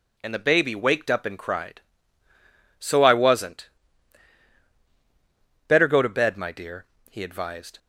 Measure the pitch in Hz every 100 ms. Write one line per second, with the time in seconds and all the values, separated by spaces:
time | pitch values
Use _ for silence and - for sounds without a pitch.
0 | _ _ 110 110 135 165 139 104 123 156
1 | - 123 107 98 - 90 85 - _ _
2 | _ _ _ _ _ _ _ _ - 143
3 | 139 120 127 123 - - - _ _ _
4 | _ _ _ _ _ _ _ _ _ _
5 | _ _ _ _ _ _ _ 156 160 143
6 | 123 98 117 95 87 85 85 90 _ _
7 | _ - 92 90 87 85 82 -